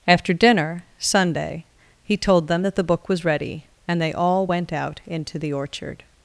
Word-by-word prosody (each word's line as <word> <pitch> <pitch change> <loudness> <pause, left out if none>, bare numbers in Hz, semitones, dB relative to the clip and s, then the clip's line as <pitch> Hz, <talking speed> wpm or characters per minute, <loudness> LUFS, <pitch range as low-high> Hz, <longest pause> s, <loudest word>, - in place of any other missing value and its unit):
After 175 +1 +5
dinner, 175 -5 +4
Sunday, 170 -4 0 0.4
he 210 0 0
told 180 -5 +3
them 170 +2 0
that 195 0 -2
the 195 - +1
book 170 +1 -1
was 185 -3 -1
ready, 155 0 -2 0.2
and 170 -1 -1
they 160 -2 0
all 180 +2 +1
went 175 -2 -2
out 150 - -5
into 165 -1 -7
the 150 -2 -5
orchard. 140 0 -8
175 Hz, 180 wpm, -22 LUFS, 160-185 Hz, 0.4 s, After